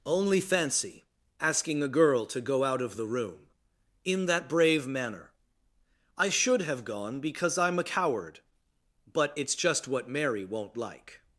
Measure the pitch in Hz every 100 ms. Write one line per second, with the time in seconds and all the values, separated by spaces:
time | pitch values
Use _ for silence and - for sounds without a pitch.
0 | - 175 196 190 185 185 151 - 98 -
1 | _ _ _ _ 156 151 160 147 143 143
2 | 156 127 107 131 120 131 135 131 123 98
3 | 110 123 107 78 - _ _ _ _ _
4 | 180 190 180 175 127 165 160 156 131 135
5 | 123 92 - _ _ _ _ _ _ _
6 | _ - 196 - 254 254 156 131 113 104
7 | 104 135 151 - 175 - 175 180 175 -
8 | 175 110 82 - _ _ _ _ _ _
9 | - 165 147 151 135 - 175 151 - 127
10 | 123 139 147 107 95 110 101 120 107 -
11 | - - _